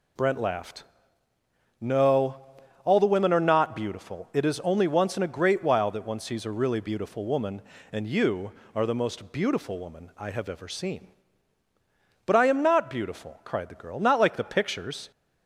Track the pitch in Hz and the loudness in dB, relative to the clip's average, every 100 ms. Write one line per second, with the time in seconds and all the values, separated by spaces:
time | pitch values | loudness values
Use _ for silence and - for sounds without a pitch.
0 | _ - 131 135 107 90 - - - _ | _ -2 -2 0 -4 -4 -10 -18 -20 _
1 | _ _ _ _ _ _ _ _ 117 135 | _ _ _ _ _ _ _ _ 0 4
2 | 135 135 131 131 - - - _ - 196 | 6 6 2 -4 -20 -20 -20 _ 2 4
3 | 202 196 185 170 165 160 156 110 107 92 | 6 4 4 4 6 4 4 -2 -6 -6
4 | - 87 - 143 151 - 180 196 180 156 | -10 -12 -4 0 0 0 -2 2 4 4
5 | 190 - 180 127 180 190 160 120 104 107 | 2 0 -4 2 2 2 4 4 2 -2
6 | 113 110 - 113 110 104 131 117 104 107 | -6 -8 -6 -6 -6 -2 0 0 -2 -6
7 | 98 - 104 147 101 98 - - - 107 | -6 -8 -2 -2 -2 -6 -14 -20 -8 -6
8 | 107 170 190 92 101 - - 107 113 120 | -2 0 0 0 -8 -14 -8 -2 -2 0
9 | 120 - 104 139 226 - - 92 90 82 | -4 -6 -10 -4 -2 -2 -4 -10 -10 -14
10 | 87 - 104 107 104 87 90 - 190 110 | -20 -12 -8 -6 -8 -10 -12 -8 -8 -8
11 | - _ _ _ _ _ _ _ _ _ | -14 _ _ _ _ _ _ _ _ _
12 | _ _ - 214 254 269 311 330 127 127 | _ _ 2 4 4 2 2 2 0 -6
13 | 95 - 80 - - 110 87 - 85 107 | -6 -8 -14 -18 -6 -6 -6 -14 -12 -2
14 | 220 269 208 - - - 208 - 92 - | 2 4 2 0 -2 -2 -2 -6 -10 -12
15 | - _ _ _ | -16 _ _ _